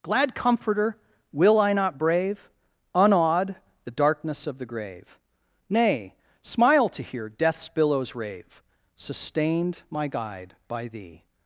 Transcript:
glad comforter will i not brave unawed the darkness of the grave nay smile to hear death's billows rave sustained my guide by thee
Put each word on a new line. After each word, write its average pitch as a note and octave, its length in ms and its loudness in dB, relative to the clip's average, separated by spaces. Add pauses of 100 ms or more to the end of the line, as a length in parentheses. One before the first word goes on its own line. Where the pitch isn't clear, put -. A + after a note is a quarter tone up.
glad B3 320 0
comforter A3 640 0 (340)
will G3+ 280 6
i G3+ 140 2
not F#3+ 240 -2
brave F3 520 -2 (440)
unawed F#3 600 4 (300)
the - 60 -10
darkness D3+ 560 0
of C3+ 100 -8
the C3+ 80 -10
grave G#2+ 540 -12 (500)
nay F#3 460 0 (260)
smile B3+ 480 4
to - 140 -10
hear A2 260 -10
death's D#3+ 400 -2
billows C#3+ 460 0
rave G#2 480 -12 (320)
sustained E3 960 -4
my D3+ 180 -6
guide G#2 480 -8 (120)
by A#2+ 200 -6
thee F#2+ 360 -16 (220)